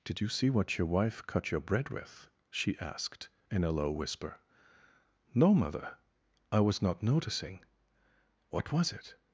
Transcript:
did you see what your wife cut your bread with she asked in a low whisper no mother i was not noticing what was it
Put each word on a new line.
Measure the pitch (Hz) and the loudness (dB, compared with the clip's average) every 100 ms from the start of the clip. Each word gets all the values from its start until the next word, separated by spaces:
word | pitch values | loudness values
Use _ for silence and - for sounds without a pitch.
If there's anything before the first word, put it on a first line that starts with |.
did | - 92 | -6 -2
you | 107 | -2
see | - 131 | 2 2
what | 120 92 - | 2 0 0
your | 85 | 2
wife | 90 110 - | 4 2 -2
cut | - 92 - | -4 -4 -2
your | 80 | -4
bread | 73 107 139 | 0 -2 -2
with | 98 - - - _ _ | -8 -10 -20 -20 _ _
she | - - - | -4 -4 -2
asked | 82 - - - - _ _ | -6 -8 -10 -10 -18 _ _
in | 98 | 0
a | 85 | 0
low | 78 73 | 0 0
whisper | 76 73 - 80 - _ _ _ - _ _ _ _ _ | -2 -6 -6 -10 -12 _ _ _ -20 _ _ _ _ _
no | 117 175 | 4 6
mother | 190 76 - - - _ _ _ _ _ | 6 2 -2 -8 -14 _ _ _ _ _
i | 107 | 4
was | 104 104 | 4 2
not | 98 87 | 0 0
noticing | 107 151 127 - 78 95 - _ _ _ _ _ _ _ _ | 0 0 0 -8 -8 -14 -20 _ _ _ _ _ _ _ _
what | - - | -6 -2
was | 151 170 | 0 0
it | - - - _ | -4 -16 -20 _